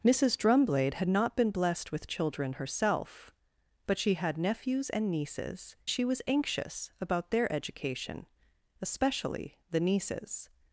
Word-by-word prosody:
Missus 255 +1 +6
Drumblade 215 - +5
had 185 - -1
not 200 +5 +3
been 235 -3 +4
blessed 180 -3 0
with 155 +1 -5
children 145 -5 -2
herself; 145 +10 -1 0.5
but 195 -1 +1
she 200 -2 +3
had 165 -3 -1
nephews 230 - -1
and 215 -2 0
nieces, 160 +4 -5
she 250 -1 +1
was 255 0 0
anxious 285 +3 -1
about 175 0 -1
their 230 -3 +3
education, 140 -3 -5 0.5
especially 265 +8 -1
the 165 -1 +2
nieces. 190 +2 -1
190 Hz, 135 wpm, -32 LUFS, 160-235 Hz, 0.5 s, Missus